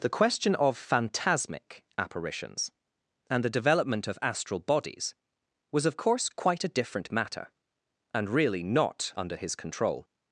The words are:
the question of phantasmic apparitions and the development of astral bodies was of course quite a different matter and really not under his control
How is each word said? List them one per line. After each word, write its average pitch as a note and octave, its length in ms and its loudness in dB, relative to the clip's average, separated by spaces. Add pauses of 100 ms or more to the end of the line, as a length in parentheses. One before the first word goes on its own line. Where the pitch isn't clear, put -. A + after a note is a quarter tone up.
the B2+ 80 0
question G#3+ 460 2
of C3+ 240 2
phantasmic - 1040 -2 (120)
apparitions - 760 -6 (580)
and B2 140 2
the A#2+ 160 0
development C3 480 2
of G2+ 120 -4
astral A#2 400 -4
bodies - 540 -2 (580)
was D3 140 2
of D#3 100 4
course A#3+ 320 2
quite - 360 0
a F3+ 100 -4
different A2+ 380 -2
matter G#2+ 400 -2 (600)
and G#2 160 0
really G#2+ 360 2
not A#2 520 0
under F2+ 180 -4
his E2+ 220 -6
control D#2+ 500 -4 (260)